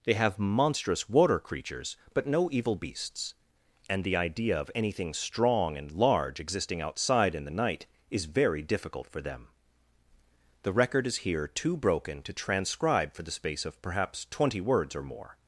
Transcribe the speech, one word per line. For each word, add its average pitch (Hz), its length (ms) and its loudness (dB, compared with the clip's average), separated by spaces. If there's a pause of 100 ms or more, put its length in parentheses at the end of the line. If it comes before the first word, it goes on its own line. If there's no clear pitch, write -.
They 117 100 4
have 107 260 2
monstrous 107 680 2
water 127 300 6
creatures, - 560 -8 (180)
but 131 120 0
no 160 260 2
evil 120 240 0
beasts, - 600 -10 (520)
and 98 160 -2
the 92 120 2
idea 87 440 0
of 73 140 -6
anything 101 400 -2
strong 107 640 2
and 71 140 -10
large 85 480 2
existing 85 420 -4
'outside' 95 540 2
in 73 100 -6
the 76 140 -4
night 107 260 -2 (240)
is 92 160 -2
very 78 380 2
difficult 78 460 -4
for 78 120 -8
them..." 67 280 -10 (1120)
The 98 100 0
record 123 320 4
is 117 220 -4
here 78 200 0
too - 280 -2
broken 80 480 0
to - 100 -10
transcribe 95 800 0
for 87 100 -10
the 80 140 -8
space 78 280 -4
of - 160 -8
perhaps 92 480 -4
twenty 127 320 0
words 95 340 0
or 69 80 -4
more. 64 340 -12 (100)